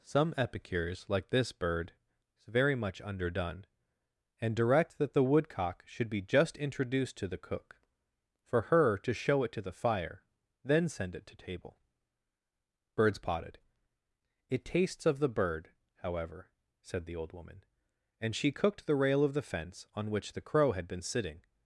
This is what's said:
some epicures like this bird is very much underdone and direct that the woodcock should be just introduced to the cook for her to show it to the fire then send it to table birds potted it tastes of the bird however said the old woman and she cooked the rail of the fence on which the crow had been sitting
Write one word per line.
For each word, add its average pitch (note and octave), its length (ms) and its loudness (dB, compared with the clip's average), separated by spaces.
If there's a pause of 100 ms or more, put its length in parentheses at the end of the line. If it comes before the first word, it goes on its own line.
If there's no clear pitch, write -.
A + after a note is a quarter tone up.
some D3+ 340 2
epicures F2+ 720 -4
like G2 200 0
this B2 220 0
bird E2+ 420 -2 (440)
is - 80 -20
very C3 300 2
much G#2+ 260 -4
underdone F2+ 640 -4 (760)
and A2+ 140 0
direct B2 420 4
that D3 160 0
the C#3+ 100 6
woodcock B2+ 600 0
should - 240 -4
be G#2 120 -2
just C3+ 360 2
introduced C3+ 600 -2
to G2+ 100 -4
the F2+ 100 -6
cook - 420 -10 (640)
for A#2 200 0
her C#3 340 4
to - 160 -2
show C#3 300 2
it A2+ 100 -2
to A2+ 80 -6
the F#2+ 100 -8
fire F#2+ 540 -2 (380)
then D#3 260 4
send F2+ 260 -6
it - 120 -12
to - 80 -20
table - 440 -12 (1160)
birds G#2+ 240 4
potted - 400 -6 (920)
it B2+ 160 -4
tastes - 400 -2
of C#3+ 140 4
the C#3+ 100 2
bird F2 420 -2 (260)
however E2+ 540 -6 (300)
said F2 240 -6
the E2+ 100 -8
old D#2+ 160 -6
woman E2+ 320 -18 (560)
and A2 160 -2
she D3 160 0
cooked - 360 0
the D3+ 80 4
rail C#3 280 4
of C#3 100 2
the C#3+ 80 -2
fence F2+ 520 -8
on G#2+ 160 -4
which G#2 240 -2
the F#2+ 80 -8
crow D3 320 4
had F2+ 140 -4
been F2+ 140 -6
sitting F2+ 420 -6 (220)